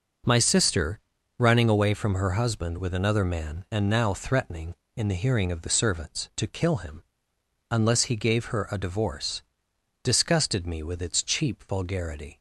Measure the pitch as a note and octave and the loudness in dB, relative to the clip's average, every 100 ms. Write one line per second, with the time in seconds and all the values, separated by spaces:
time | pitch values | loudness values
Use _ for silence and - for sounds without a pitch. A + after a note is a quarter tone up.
0 | _ _ - A#2+ - - - G2 D2+ G2+ | _ _ 0 2 4 4 2 0 -2 -6
1 | _ _ _ - A#2+ A#2+ A#2 G#2 G#2 G#2 | _ _ _ 2 4 6 6 4 4 2
2 | G#2+ F#2+ G2 F#2+ A#2+ G#2+ E2+ E2+ F#2 F2+ | 0 0 0 0 -2 -2 -6 -4 -2 0
3 | G2+ G#2+ F2+ E2+ D#2 D#2+ - G#2+ G2+ A2 | 2 2 0 -2 -4 -8 -6 0 2 2
4 | A2+ F2+ - C3 - E2+ D#2+ - _ - | 2 -2 0 -2 -2 -10 -10 -12 _ -4
5 | G#2 F2+ A#2+ B2 F2+ E2+ F2 - A#2 E2+ | -2 0 0 2 0 -2 -2 0 0 -2
6 | D#2+ - - - A2 - E3 C#3+ D2+ D#2+ | -6 -10 -10 -6 -6 0 0 0 -6 -14
7 | _ _ _ _ _ _ _ A#2 A2 A#2 | _ _ _ _ _ _ _ 2 4 4
8 | - A2 A#2 A2+ - A2 G2 G2+ F#2 F#2+ | 0 0 2 0 0 -4 -4 -4 -4 -2
9 | G#2 - - - _ _ _ _ _ _ | -2 -4 -8 -10 _ _ _ _ _ _
10 | B2 - - E3 - G#2 F2 D#2+ D#2 E2+ | 0 2 4 2 2 -2 -4 -6 -6 -6
11 | F2 - - - D3 - - G2 F2+ F#2+ | -4 -4 -2 -2 -2 -4 -6 -4 -2 -4
12 | E2 D2+ D2+ - | -4 -8 -12 -16